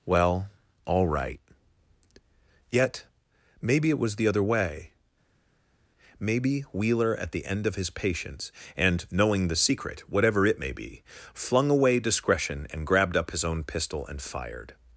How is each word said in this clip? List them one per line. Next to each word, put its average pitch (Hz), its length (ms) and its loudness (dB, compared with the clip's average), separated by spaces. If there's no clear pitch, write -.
"Well, 90 420 2
all 90 220 2
right. 67 320 -4
Yet, 127 340 0
maybe 151 300 2
it 139 80 0
was 113 160 0
the 107 120 2
other 101 140 4
way. 98 520 -2
Maybe, 127 420 0
Wheeler, 113 420 2
at 92 160 -6
the - 140 -6
end 101 200 -4
of 101 100 0
his 92 140 -4
patience, - 640 -6
and 87 360 0
knowing 98 360 2
the 82 80 0
'secret,' - 460 -2
whatever 101 440 2
it 107 140 2
may 67 160 -8
be, 53 320 -12
flung 135 340 2
away 135 300 4
discretion 87 720 0
and 78 160 -6
grabbed 92 280 4
up 82 140 0
his 87 140 -6
own 80 200 -2
pistol 80 440 -6
and 71 120 -12
fired." 58 540 -12